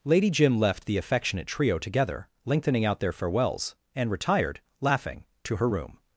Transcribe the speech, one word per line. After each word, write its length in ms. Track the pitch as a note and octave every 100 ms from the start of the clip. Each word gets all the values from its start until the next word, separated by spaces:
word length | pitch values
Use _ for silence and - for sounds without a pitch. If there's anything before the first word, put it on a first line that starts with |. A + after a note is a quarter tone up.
Lady 280 | C#3 E3+ G#3
Jim 280 | D3+ D3 A2+
left 260 | G#2+ F#2
the 120 | - G#2
affectionate 480 | - B2+ - F#2
trio 320 | D#2 - C#3 E2+
together, 500 | G#2 A#2 A#2 C#2 - _
lengthening 400 | - D3+ D3+ B2
out 180 | G#2+ G2+
their 120 | F#2+
farewells, 640 | - F2 G#2 A#2 G#1 - - _
and 140 | C3+ A#2
retired, 500 | F#2+ - F#3+ D#2 - _ _
laughing, 460 | C3+ C#3 - - - _
to 140 | - G#2
her 120 | A#2+
room. 320 | F#2+ C2 - _